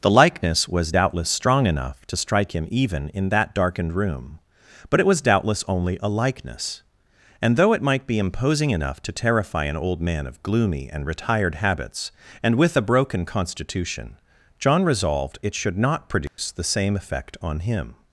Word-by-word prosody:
The - - +4
likeness 85 -1 +6
was 85 -2 -1
doubtless 85 -2 +2
strong 130 +6 +4
enough 70 -6 -3
to - - -6
strike 100 -2 +1
him 80 -1 -4
even 90 - -1
in 95 0 -2
that 105 0 +2
darkened 90 -3 -1
room, 75 -7 -4 0.5
but - - +5
it 195 - +3
was 195 -6 +5
doubtless 105 -4 +3
only 90 0 -1
a 100 - -2
likeness; 105 - -3 0.6
and 120 0 +4
though 200 +6 +6
it 215 - +1
might 135 -1 +1
be 110 -4 0
imposing 140 - +1
enough 70 - -3
to - - -7
terrify 110 -9 0
an 75 +2 -3
old 90 0 -3
man 85 -4 -2
of 65 - -14
gloomy 95 -10 0
and 75 -2 -8
retired 85 +1 -1
habits, - - -2 0.3
and 115 0 +4
with 165 +4 +4
a - - +5
broken 120 -5 +2
constitution, 90 -2 -5 0.4
John 150 +7 +4
resolved 85 - 0
it - - -4
should - - -2
not - - 0
produce - - -4
the - - -7
same 100 0 +1
effect 100 - -7
on 75 0 -4
him. 110 +4 -4
95 Hz, 180 wpm, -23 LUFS, 80-115 Hz, 0.6 s, likeness